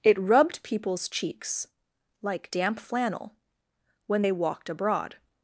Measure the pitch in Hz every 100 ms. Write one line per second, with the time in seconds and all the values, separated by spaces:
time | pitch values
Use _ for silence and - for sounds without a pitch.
0 | 220 202 190 240 320 - - 214 208 180
1 | - - 165 - - - - _ _ _
2 | _ _ 202 185 - 180 185 220 - 240
3 | 240 - - _ _ _ _ _ _ _
4 | - 208 202 185 160 - - 160 202 190
5 | 82 - _ _